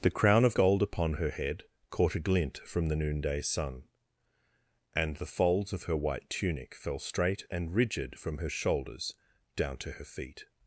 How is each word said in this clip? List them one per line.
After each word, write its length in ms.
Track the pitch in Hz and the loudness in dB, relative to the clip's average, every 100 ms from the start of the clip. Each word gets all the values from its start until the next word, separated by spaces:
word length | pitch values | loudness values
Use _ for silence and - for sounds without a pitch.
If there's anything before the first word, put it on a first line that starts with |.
The 100 | - | 2
crown 340 | - 104 107 | 4 6 6
of 100 | 123 | 6
gold 280 | 104 92 98 | 6 4 4
upon 340 | 101 - 82 | 2 0 0
her 180 | 76 78 | 0 -2
head 320 | - 69 78 - _ _ | -2 -4 -4 -10 _ _
caught 240 | - 87 | 2 2
a 60 | 90 | 2
glint 400 | 87 92 71 - | 2 2 2 -6
from 280 | - 90 80 | -4 -2 0
the 80 | 78 | 0
noonday 460 | 76 76 73 73 | 0 0 -2 -2
sun, 420 | - - 71 65 - _ _ _ _ _ _ _ _ _ _ | -2 -4 -4 -6 -16 _ _ _ _ _ _ _ _ _ _
and 220 | - 80 73 | -2 0 -2
the 100 | 78 | -6
folds 480 | - 90 92 98 | 2 4 4 0
of 100 | 92 | -6
her 120 | - 78 | -2 0
white 340 | 73 65 _ | 0 -4 _
tunic 460 | - 92 76 62 - | -2 -2 -2 -8 -10
fell 240 | - 67 | -6 -6
straight 460 | - - 90 98 - | -6 0 0 0 -6
and 240 | 87 82 | -4 -2
rigid 460 | 95 120 - 65 - | 0 0 -2 -6 -6
from 180 | 80 76 | -6 -4
her 120 | 78 | -4
shoulders 640 | - - 78 67 60 - - _ _ _ - | -2 0 0 -2 -10 -12 -12 _ _ _ -4
down 220 | 71 67 | -4 -4
to 160 | - | -10
her 100 | - | -10
feet. 420 | - - 65 - - _ | -12 -10 -10 -12 -20 _